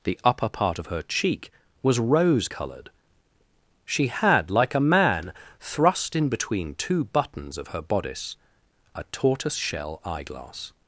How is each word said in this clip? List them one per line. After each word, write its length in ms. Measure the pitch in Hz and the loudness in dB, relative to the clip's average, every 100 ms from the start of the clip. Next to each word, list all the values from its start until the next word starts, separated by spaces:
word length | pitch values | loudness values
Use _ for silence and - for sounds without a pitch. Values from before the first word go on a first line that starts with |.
The 160 | - - | -4 2
upper 260 | 123 - 110 | 2 2 -4
part 300 | - 101 85 | 0 -2 -2
of 80 | 82 | -6
her 160 | 85 | -6
cheek 480 | - - 196 - - _ _ _ | -4 -2 0 -2 -8 _ _ _
was 160 | 131 120 | 2 2
rose 480 | 117 151 175 131 | 4 4 6 4
coloured. 460 | - - 69 65 - _ _ _ _ _ _ _ _ _ | 0 -6 -8 -10 -18 _ _ _ _ _ _ _ _ _
She 220 | - - 131 | -6 -2 -2
had, 420 | - 208 135 80 | 2 4 4 4
like 240 | 104 127 | 2 4
a 60 | 139 | 2
man, 520 | 147 185 170 85 87 - - - | 4 4 4 2 -4 -14 -20 -18
thrust 560 | - - 165 190 - | -10 2 2 2 -4
in 140 | 165 147 | 0 0
between 460 | 113 - 104 80 | 0 -2 -2 -2
two 300 | 73 - 180 | -8 -2 -2
buttons 520 | 113 147 - - 71 71 | 2 -2 -2 -10 -10 -10
of 120 | 69 | -8
her 120 | 85 | -8
bodice 560 | 82 101 71 65 - - _ _ _ _ _ | -2 -2 -2 -8 -12 -14 _ _ _ _ _
a 80 | - - | -14 -12
tortoise 420 | - 135 131 - | 0 2 2 -4
shell 460 | - - 80 73 80 | -4 -6 -6 -8 -8
eyeglass. 680 | 95 78 71 65 64 - - _ | -8 -8 -8 -14 -14 -14 -16 _